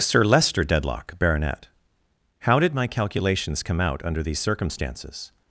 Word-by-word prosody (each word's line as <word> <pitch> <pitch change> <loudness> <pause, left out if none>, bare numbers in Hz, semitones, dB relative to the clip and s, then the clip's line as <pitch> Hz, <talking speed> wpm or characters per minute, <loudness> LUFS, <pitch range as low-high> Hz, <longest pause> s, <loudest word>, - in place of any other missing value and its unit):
"Sir - - +5
Leicester - - +5
Dedlock, 85 - -3
Baronet, 80 -5 0 0.7
how 120 +1 +4
did 175 +2 +3
my 130 -2 0
calculations 95 - -2
come 85 - -3
out 90 0 -2
under 80 -2 -3
these 80 -1 -3
circumstances? 105 -6 -5
90 Hz, 140 wpm, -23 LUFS, 80-105 Hz, 0.7 s, Sir